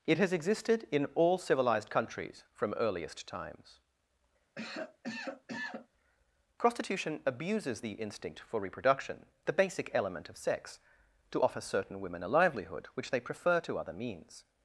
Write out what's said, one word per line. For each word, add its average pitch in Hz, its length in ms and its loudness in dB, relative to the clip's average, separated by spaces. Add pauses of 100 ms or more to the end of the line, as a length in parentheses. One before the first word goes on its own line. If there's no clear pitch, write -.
It 156 100 6
has 180 160 4
existed 214 580 0
in 143 220 4
all 170 240 6
civilized 127 540 2
countries - 520 -2 (100)
from 104 200 0
earliest 90 540 -2
times. - 540 -10 (2750)
Prostitution 202 680 0
abuses 147 560 -2
the 110 120 -6
instinct 98 480 -8
for - 220 -4
reproduction, 98 640 0 (220)
the 156 80 2
basic 190 400 2
element 95 340 0
of 85 80 -16
sex, - 420 -4 (520)
to 151 120 2
offer 123 200 2
certain 98 400 -2
women 87 240 -6
a 90 40 -6
livelihood 135 680 2
which - 180 -4
they 120 80 2
prefer 175 400 2
to 117 180 -4
other 78 140 -6
means. 92 540 -10 (180)